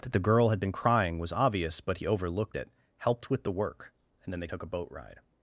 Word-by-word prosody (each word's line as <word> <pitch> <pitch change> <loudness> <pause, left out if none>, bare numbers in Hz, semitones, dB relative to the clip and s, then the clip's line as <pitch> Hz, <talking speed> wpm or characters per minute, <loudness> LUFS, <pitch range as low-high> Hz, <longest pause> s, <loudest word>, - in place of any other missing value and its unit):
That 130 0 -11
the 100 - +4
Girl 110 +5 +6
had 110 -2 +1
been 100 0 -1
crying 100 -5 +3
was 85 +1 -2
obvious, 95 - +2
but - - -3
he - - -7
overlooked 105 +1 -1
it, - - -6 0.3
helped 120 +1 -1
with 135 -1 0
the - - -2
work, 100 +3 -5 0.3
and 95 - -9
then 90 - -6
they 85 - -6
took 85 - -8
a 85 - -10
boat 85 +1 -6
ride. - - -16
100 Hz, 255 wpm, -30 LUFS, 85-120 Hz, 0.3 s, Girl